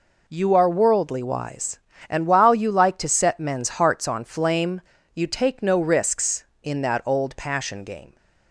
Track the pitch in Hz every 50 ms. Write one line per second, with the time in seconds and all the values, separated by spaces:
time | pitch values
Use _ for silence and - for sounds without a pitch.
0 | _ _ _ _ _ _ 160 165 190 196 196 180 180 180 170 180 220 226 226 202
1 | 165 147 - 131 123 127 131 123 117 117 - - - - - _ _ _ _ -
2 | - - - 160 165 170 180 185 214 233 233 220 214 220 202 190 180 190 185 -
3 | - 147 - - 185 175 - - 156 147 139 127 123 - - - 175 160 - -
4 | - 143 120 110 117 - - 160 160 160 165 165 170 175 185 180 _ _ _ _
5 | _ _ _ 165 170 165 - - 247 262 - - 214 196 185 180 165 156 170 135
6 | - - - - - - - - _ _ _ _ _ 147 143 143 139 127 117 120
7 | _ - 135 139 135 135 - - - 143 139 139 - - 101 101 98 98 98 76
8 | - - _ _ _ _ _ _ _ _